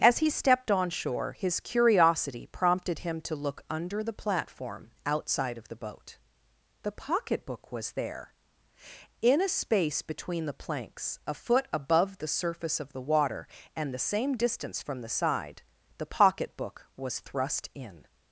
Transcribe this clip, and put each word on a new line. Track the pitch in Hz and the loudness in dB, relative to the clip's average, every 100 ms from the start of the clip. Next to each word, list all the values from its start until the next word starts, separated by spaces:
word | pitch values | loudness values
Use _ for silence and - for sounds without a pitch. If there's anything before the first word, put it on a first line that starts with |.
As | 233 240 | 6 6
he | 311 | 0
stepped | - 269 254 - | 2 2 2 2
on | 190 180 | 0 0
shore, | - 147 123 117 | -2 -4 -2 -4
his | 113 185 - | -2 -4 -4
curiosity | - 240 233 202 165 160 - 123 123 | -2 4 6 8 6 6 -4 -8 -12
prompted | - 180 180 - 165 | 0 2 2 0 -4
him | 175 160 | -4 -6
to | - 143 | -4 -4
look | 147 139 - | -4 -4 -8
under | 160 175 202 | -6 -4 -4
the | 214 | -4
platform | 214 214 180 - - 123 101 - _ 147 | -4 -2 -2 -2 -8 -8 -8 -14 _ -2
outside | 151 - - 131 117 | -2 0 -2 -2 -6
of | - | -12
the | 110 | -10
boat. | 110 90 - - _ _ _ _ _ _ | -8 -10 -18 -20 _ _ _ _ _ _
The | 214 | -8
pocketbook | - - 359 - 208 - 120 - | -8 -2 -4 0 -4 -4 -10 -8
was | 120 107 | -8 -6
there! | - 113 67 - _ _ _ _ _ - - - _ | -4 -4 -6 -12 _ _ _ _ _ -20 -20 -20 _
In | 233 294 | 4 4
a | 381 | 2
space | - - 208 156 - | -2 0 2 2 -2
between | - 156 - 170 156 | -6 -8 -4 -2 -2
the | |
planks, | - - 143 107 - - - - | -6 -6 -6 -6 -10 -10 -8 -8
a | |
foot | 151 - 247 - | -8 2 2 2
above | 151 139 165 196 190 | -6 4 4 4 -2
the | 156 | -6
surface | - 170 170 160 - | -2 -2 -2 -4 -4
of | 135 | -6
the | 135 | -6
water, | 131 151 139 98 - - - | 2 2 2 -2 -8 -18 -12
and | - 147 | -6 -4
the | 127 | -4
same | - 208 269 247 | -2 -2 0 0
distance | 226 - 120 - | 0 -2 -8 -8
from | - 131 | -6 -6
the | 113 | -4
side, | - 165 131 76 - _ _ _ - | -2 0 0 -4 -14 _ _ _ -10
the | 151 | -10
pocketbook | - 196 - 151 - 110 - - - | 4 4 4 -6 -4 -8 -8 -20 -10
was | 131 - | -8 -8
thrust | - 139 127 - - | -6 -4 -2 -4 -8
in. | 143 117 85 - _ _ | -12 -12 -14 -20 _ _